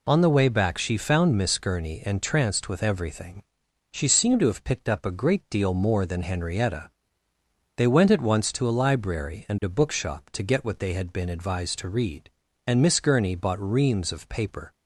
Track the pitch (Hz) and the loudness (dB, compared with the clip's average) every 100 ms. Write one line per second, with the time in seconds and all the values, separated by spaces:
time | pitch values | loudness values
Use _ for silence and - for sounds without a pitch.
0 | - 151 175 143 131 110 92 - - 110 | 2 4 6 4 4 2 0 -2 -4 -4
1 | - 151 175 107 90 - 98 90 80 80 | 2 2 4 2 0 -2 -2 -4 -4 -6
2 | 101 98 - 156 113 - - 92 107 92 | -4 -4 0 0 0 -2 -6 -2 -2 -2
3 | 82 - 90 95 _ _ _ _ _ - | -6 -8 -16 -16 _ _ _ _ _ -4
4 | 143 - 233 247 143 92 - 131 - 104 | 2 2 4 4 2 0 -4 -4 -2 -2
5 | 98 92 135 196 _ 104 98 92 104 107 | -4 -2 0 0 _ 0 0 2 2 2
6 | 90 90 87 90 85 92 120 76 - _ | 0 -4 -4 -4 -4 -2 -2 -4 -14 _
7 | _ _ _ _ _ _ _ - 120 139 | _ _ _ _ _ _ _ 0 4 6
8 | 196 208 117 110 - - 123 117 131 139 | 6 4 4 2 0 -2 -2 0 2 0
9 | 98 82 73 82 - 101 98 95 147 - | -2 -4 -6 -10 -6 -4 -2 0 0 -2
10 | 82 71 _ - 98 131 113 98 95 90 | -6 -8 _ -10 -2 -2 -2 -4 -4 -4
11 | 87 95 90 85 90 90 87 - 92 110 | -4 -4 -6 -4 -4 -4 -4 -8 -4 -2
12 | 110 69 _ _ _ _ - 123 165 - | -4 -6 _ _ _ _ 0 4 4 4
13 | - 131 95 90 95 92 98 120 139 104 | 2 2 2 -2 -2 -2 -2 2 2 0
14 | 87 76 - - 104 - - _ | -2 -8 -10 -6 -6 -8 -14 _